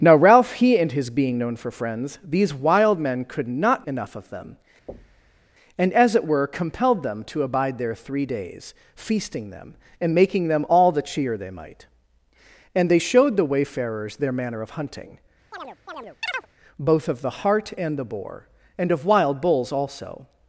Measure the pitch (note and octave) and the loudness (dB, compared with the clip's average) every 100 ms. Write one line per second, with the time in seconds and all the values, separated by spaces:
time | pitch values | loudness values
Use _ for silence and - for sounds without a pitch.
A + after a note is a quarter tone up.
0 | E3 D#3 F3+ B3 A#3+ - B3 A3+ D#3+ C3+ | 8 8 10 8 6 2 4 4 2 -2
1 | A#2+ A#2+ C3 A#2+ A#2+ A#2 B2 - A#2 A2+ | -4 -2 -2 -2 -4 -6 -10 -6 -6 -6
2 | C#3 - D#3 E3+ G3+ C#3 D3 F#3+ G#3+ F#3 | -8 -12 -4 0 0 0 2 4 2 2
3 | D3 B2+ B2+ - A#2+ B2+ G#3 B3+ - C3 | -2 -4 -6 -8 -6 -2 0 -2 -4 -8
4 | G2+ G#2+ - F#2+ - - _ _ - - | -8 -12 -14 -14 -14 -20 _ _ -20 -20
5 | - _ _ _ _ _ _ - F3+ G#3 | -20 _ _ _ _ _ _ -2 2 4
6 | A#3+ G#3+ D#3 D3 C#3 - E3+ - B3+ G#3+ | 4 4 2 0 0 -4 -6 0 0 0
7 | C3 G#2 A2 D3+ C3+ C3 C3+ A#2+ A#2 A2 | -2 -8 -8 -6 -2 -2 -2 -4 -6 -6
8 | - C#3 C3+ A#2 F2+ F#2 - _ _ - | -8 -6 -4 -6 -8 -14 -20 _ _ -20
9 | - G#3+ - D3 G#2 F2+ - - _ _ | -4 -4 -4 -10 -10 -14 -18 -20 _ _
10 | E3+ E3 F#3 G3 E3+ D3+ - F3 F3+ D3+ | 0 4 4 4 0 0 4 6 6 2
11 | - - C3 G#2+ F#2+ F2+ D#2 D2+ - _ | -4 -4 -4 -4 -8 -12 -16 -20 -20 _
12 | _ _ _ _ _ _ _ F#3+ F3 E3+ | _ _ _ _ _ _ _ -2 2 2
13 | - B3 C#4+ G3+ D3+ C#3 C#3 - A#2+ A2 | 6 4 4 2 0 0 -2 -4 -6 -6
14 | G#2+ - C#3 B2+ B2 A2+ A2 - C#3+ - | -8 -4 -4 -2 -6 -8 -10 -10 -10 -12
15 | - - _ _ _ G4 C#4 G3 - D#4+ | -18 -20 _ _ _ -18 -18 -18 -18 -16
16 | G#3+ - A5+ B4+ - _ _ - D3 D#3+ | -16 -12 -10 -10 -12 _ _ -6 2 2
17 | D#3+ B2 B2+ - G3+ G#3+ G#3+ - E3 C#3+ | 0 -6 -6 -4 0 0 -2 -8 -6 -6
18 | A#2 G#2+ - G1+ _ _ _ - F3+ E3 | -6 -10 -10 -16 _ _ _ -6 -2 0
19 | E3+ G#3 D3 C#3 E3+ C#3+ A#2+ C#3 C#3 - | 4 4 4 0 2 2 0 -4 -4 -8
20 | F#2 F2 C3 _ | -14 -16 -20 _